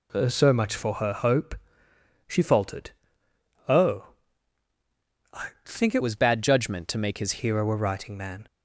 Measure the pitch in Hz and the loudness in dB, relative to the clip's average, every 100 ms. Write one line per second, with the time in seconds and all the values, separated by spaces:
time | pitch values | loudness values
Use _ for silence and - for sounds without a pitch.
0 | _ 101 127 - 143 120 107 - 113 98 | _ -2 0 4 4 4 0 -2 -4 -2
1 | 107 101 120 135 - - _ _ _ _ | -4 0 2 2 -2 -14 _ _ _ _
2 | _ _ _ - - 113 98 - - _ | _ _ _ -2 4 2 2 -10 -14 _
3 | _ _ _ _ _ _ - 147 180 98 | _ _ _ _ _ _ 2 2 4 -2
4 | - _ _ _ _ _ _ _ _ _ | -12 _ _ _ _ _ _ _ _ _
5 | _ _ _ - - _ - - 226 262 | _ _ _ -14 -14 _ -18 -2 0 2
6 | 123 107 120 117 110 135 113 92 85 113 | -2 2 2 2 2 2 2 -6 -6 -4
7 | 104 - 101 - 117 107 107 110 104 95 | -4 -4 -6 -4 -2 0 0 0 -2 -4
8 | - 101 95 92 107 _ | -10 -12 -12 -12 -18 _